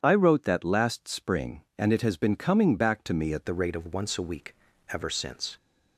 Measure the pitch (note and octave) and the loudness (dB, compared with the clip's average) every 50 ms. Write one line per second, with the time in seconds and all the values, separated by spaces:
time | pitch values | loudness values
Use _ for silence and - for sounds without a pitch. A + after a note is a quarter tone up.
0 | - C#3+ F#3+ G#3 F#3 E3+ D#3 C#3 _ - F2+ E2+ - E2+ F#2+ G#2+ A#2 A#2+ - - | 6 4 4 6 6 6 4 4 _ 0 -2 0 0 0 2 2 2 0 -2 -6
1 | _ - - - _ - F#2+ D#2 C2 A#1+ - D#2 _ _ _ - G#2 G#2+ A2+ G#2 | _ -12 -12 -8 _ -2 -2 -2 -2 -6 -10 -14 _ _ _ -2 2 2 2 2
2 | - A2+ F#2+ - - G#2+ G2+ - - F3 F#3+ A3 A3 F3 A2+ - A#2 A2 A2 - | 2 -2 -2 0 0 0 0 0 0 0 2 4 4 4 4 2 2 0 0 -2
3 | _ - F#2 D#2+ D#2 D#2 D2+ D2+ _ - F2 F2 F2+ F2 E2+ E2+ E2 E2+ E2+ F#2+ | _ -4 -2 0 0 -2 -4 -4 _ -6 -2 -2 -2 -2 -2 -6 -10 -6 -6 -6
4 | G2+ G2 - - F2+ E2 F2 C#2+ _ - _ _ _ _ _ _ _ - - - | -4 -4 -4 -6 -6 -6 -8 -10 _ -18 _ _ _ _ _ _ _ -10 -8 -6
5 | - E2 - - - C#2 - - - - - _ _ _ _ _ _ _ _ | -6 -6 -6 -6 -8 -10 -10 -10 -12 -12 -12 _ _ _ _ _ _ _ _